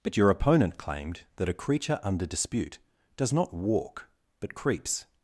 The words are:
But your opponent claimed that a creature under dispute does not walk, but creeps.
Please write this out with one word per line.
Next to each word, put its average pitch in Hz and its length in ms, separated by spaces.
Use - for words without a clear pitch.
But - 140
your 101 120
opponent 117 480
claimed 73 480
that 90 140
a 90 40
creature 147 500
under 92 220
dispute - 540
does 127 140
not 165 220
walk, 95 540
but - 160
creeps. - 520